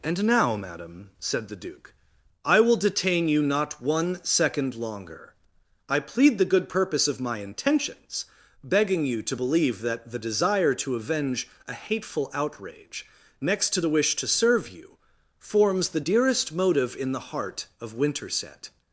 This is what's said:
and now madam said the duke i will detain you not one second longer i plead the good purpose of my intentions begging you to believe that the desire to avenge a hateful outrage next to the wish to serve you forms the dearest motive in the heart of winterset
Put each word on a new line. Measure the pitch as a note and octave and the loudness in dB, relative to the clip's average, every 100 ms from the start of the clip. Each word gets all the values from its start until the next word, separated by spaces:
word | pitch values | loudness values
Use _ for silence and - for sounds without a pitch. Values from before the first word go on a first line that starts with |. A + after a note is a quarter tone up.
and | D#3 F3 | -2 0
now | G#3+ A#3+ C#3 G#2 | 4 4 4 0
madam | F#2+ E2 E2+ E2+ G2+ _ | -6 -10 -12 -14 -18 _
said | - B2+ G#2 | -4 -4 -4
the | |
duke | G2+ F#2+ F#2 - _ _ _ _ _ | -10 -10 -12 -20 _ _ _ _ _
i | C3+ F#3 | 4 6
will | A#3 | 6
detain | A3 G3 - F#3 F3 E3 | 4 2 0 0 2 2
you | D3+ | 2
not | C#3+ C#3+ D3 - | 2 0 -2 -4
one | B2+ D#3 F3 F3+ | 0 0 0 -4
second | - - D3+ - C3+ | -2 2 2 0 -4
longer | A2+ A#2 G2+ F2+ D#2+ - _ _ _ _ _ - | -4 -6 -8 -12 -16 -18 _ _ _ _ _ -2
i | C#3+ | -2
plead | C#3+ - C#4+ G3+ | -2 4 4 6
the | F#3 | 2
good | F#3 - | 2 2
purpose | F#3+ F#3+ D3+ D3+ | -2 0 0 0
of | A#2 | -2
my | B2 A2 | -4 -4
intentions | G2+ G2+ C#4 D4+ - - _ - - _ _ _ | -8 -2 0 2 0 -10 _ -12 -12 _ _ _
begging | B2+ G#2 A2 F3+ | 0 0 2 0
you | C#3+ A2+ | 0 -2
to | - | -4
believe | A#2+ B2+ E3 C#3+ G2 | -4 0 2 2 0
that | A#2 A2+ A#2 | -4 -4 -6
the | A#2 | -6
desire | A2+ G#2 F3+ G3+ E3 | -4 0 0 2 2
to | C3 - | 0 -2
avenge | A#2+ A2 D#3 C#3 B2 - - - | -4 -2 -2 -2 -4 -6 -14 -14
a | |
hateful | B2 - A3 - D#3+ C3+ | -14 -4 -4 -2 -4 -4
outrage | C#3 D3 - F#2 D2+ - - - _ _ _ | -2 -4 -6 -14 -14 -16 -16 -16 _ _ _
next | D3 G#3 - | -2 0 0
to | F#3+ | 0
the | E3 | 2
wish | D3+ D3 - | 2 2 -2
to | A#2+ | -2
serve | - A#3 A#3+ - | 2 4 2 -2
you | F2+ - _ _ _ _ _ | -14 -18 _ _ _ _ _
forms | - G#3 G#3 F#3+ E3+ | 0 4 4 4 0
the | D#3+ | -2
dearest | D3 A3 C4 A#3+ - | 2 4 4 2 -2
motive | D#3+ F#3+ D3 B2 - | 0 2 4 0 -2
in | C3 | -4
the | C3 - | -4 -4
heart | D3 G2 - - _ | -4 -4 -6 -14 _
of | A#2 | -12
winterset | A2+ D3 C#3+ F#2+ - C#2+ C#2 - _ _ | -2 -2 -2 -6 -6 -8 -16 -20 _ _